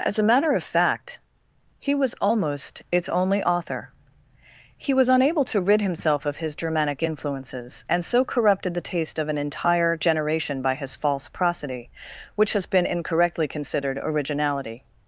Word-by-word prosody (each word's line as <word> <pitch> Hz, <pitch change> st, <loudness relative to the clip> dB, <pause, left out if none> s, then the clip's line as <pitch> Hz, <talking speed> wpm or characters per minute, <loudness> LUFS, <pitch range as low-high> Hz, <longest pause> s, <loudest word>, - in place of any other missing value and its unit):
As 205 Hz, -, -1 dB
a 215 Hz, +1 st, +4 dB
matter 290 Hz, +5 st, +3 dB
of -, -, -1 dB
fact 485 Hz, 0 st, -1 dB, 0.6 s
he 280 Hz, -, -2 dB
was 270 Hz, -4 st, +1 dB
almost 180 Hz, -10 st, 0 dB
its 175 Hz, 0 st, +2 dB
only 190 Hz, +3 st, 0 dB
author. 175 Hz, 0 st, -2 dB, 0.8 s
He 275 Hz, -, -2 dB
was 260 Hz, -1 st, +4 dB
unable 275 Hz, +4 st, +4 dB
to 215 Hz, -5 st, -1 dB
rid 205 Hz, +3 st, +3 dB
himself 160 Hz, -7 st, +1 dB
of 145 Hz, -1 st, -3 dB
his 160 Hz, -3 st, -3 dB
Germanic 155 Hz, -3 st, -2 dB
influences 135 Hz, -5 st, -2 dB
and 175 Hz, +1 st, +2 dB
so 245 Hz, +6 st, +6 dB
corrupted 205 Hz, -8 st, +1 dB
the 175 Hz, -, -3 dB
taste 165 Hz, -2 st, -1 dB
of 155 Hz, -, -1 dB
an 150 Hz, -1 st, -2 dB
entire 170 Hz, +4 st, 0 dB
generation 155 Hz, -4 st, 0 dB
by 130 Hz, 0 st, +1 dB
his 135 Hz, -1 st, 0 dB
false 145 Hz, -1 st, -1 dB
prosody, 145 Hz, -9 st, -3 dB, 0.5 s
which 215 Hz, 0 st, +3 dB
has 200 Hz, -4 st, +2 dB
been 185 Hz, -3 st, +2 dB
incorrectly 170 Hz, -2 st, 0 dB
considered 140 Hz, -2 st, -1 dB
originality. 145 Hz, -5 st, -3 dB
165 Hz, 160 wpm, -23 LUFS, 145-200 Hz, 0.8 s, so